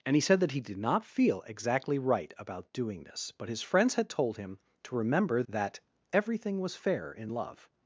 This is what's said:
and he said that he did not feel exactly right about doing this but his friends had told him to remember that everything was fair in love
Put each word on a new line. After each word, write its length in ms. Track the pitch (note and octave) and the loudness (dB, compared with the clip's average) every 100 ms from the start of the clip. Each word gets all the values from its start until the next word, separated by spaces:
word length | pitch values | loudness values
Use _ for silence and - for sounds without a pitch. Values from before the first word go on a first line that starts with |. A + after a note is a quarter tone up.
and 100 | C3 | 4
he 40 | D3 | 2
said 200 | - F#3+ | 6 4
that 120 | F3 | 4
he 80 | C3+ | -2
did 180 | A#2+ F#2+ | -6 -2
not 280 | A2+ G3 | 0 0
feel 380 | - - B3 F#2+ | 0 2 2 2
exactly 540 | - G#2 A#2 B2+ D3 C#3+ | -6 -4 0 0 2 0
right 340 | C3 A2+ D2+ - | 2 2 0 -12
about 360 | G#2+ F2+ - | -10 -10 -8
doing 300 | - A2+ F#2 | -4 -4 -4
this 280 | C#2+ - - - | -10 -12 -12 -10
but 120 | G2+ | -8
his 120 | A2+ | -6
friends 340 | - F#3 B3 | 2 4 4
had 140 | - A3+ | 2 -2
told 280 | - B2 A2 | 0 0 -2
him 220 | G2 F#2+ _ _ | -10 -12 _ _
to 120 | - | -6
remember 480 | B2 A2 D#3 G3 A#2+ A#2 | -2 2 2 2 0 0
that 320 | G#2+ G2+ - _ _ _ | -2 -4 -6 _ _ _
everything 480 | F#3+ G#3 A3+ G#3+ G3 | 0 0 -4 -4 -4
was 160 | F#3 - | -4 -4
fair 360 | G3+ C#3+ D#2 | -2 -2 -4
in 200 | - A2 | -10 -6
love 400 | A#2 A2 - - _ | -6 -6 -10 -20 _